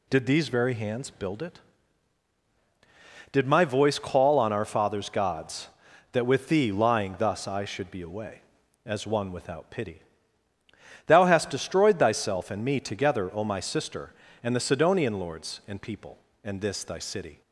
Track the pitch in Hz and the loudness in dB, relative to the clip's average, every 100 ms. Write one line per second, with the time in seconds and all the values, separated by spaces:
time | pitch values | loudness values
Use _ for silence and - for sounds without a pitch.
0 | _ 131 117 147 131 120 123 113 104 113 | _ 0 2 0 2 0 0 -2 -6 -6
1 | 139 - 95 104 170 - _ _ _ _ | -10 -10 -8 -8 -12 -14 _ _ _ _
2 | _ _ _ _ _ _ _ _ _ _ | _ _ _ _ _ _ _ _ _ _
3 | - - - 135 131 156 170 127 147 - | -20 -20 -2 -2 4 4 4 4 2 2
4 | - 135 135 147 110 104 107 117 104 104 | 0 4 4 4 2 0 0 0 0 -2
5 | 95 110 98 80 78 - - _ _ - | -4 -2 -2 -2 -10 -14 -14 _ _ -20
6 | _ 123 123 131 - 160 120 98 113 117 | _ -2 2 2 4 2 2 2 4 2
7 | 98 92 107 92 - 98 101 - 90 95 | 0 -2 -2 -2 -6 -6 -6 -8 -10 -10
8 | 85 95 110 - _ _ _ _ - 104 | -10 -10 -12 -16 _ _ _ _ -8 -6
9 | 104 107 98 90 - 82 - - 87 80 | -2 -2 -2 -8 -10 -14 -10 -10 -10 -12
10 | _ _ _ _ _ _ _ _ - - | _ _ _ _ _ _ _ _ -20 -18
11 | - 160 185 165 - 202 - 185 208 175 | 6 8 8 4 2 -6 -2 4 4 6
12 | 123 104 - 95 - 101 123 135 - 101 | 2 2 -2 -4 -4 -6 -2 -4 -4 0
13 | 143 123 90 107 107 95 - 160 - 90 | 0 0 -2 -4 -4 -4 -4 -6 -6 -12
14 | 71 _ - - 120 123 - 131 165 190 | -14 _ -20 -10 -4 -2 0 2 4 2
15 | 131 101 85 80 - - - 98 - 101 | 0 -2 -6 -10 -12 -14 -14 -12 -10 -12
16 | - - _ _ 107 98 101 - - 82 | -12 -20 _ _ -10 -4 -4 -4 -10 -10
17 | - - 78 73 _ | -10 -10 -12 -18 _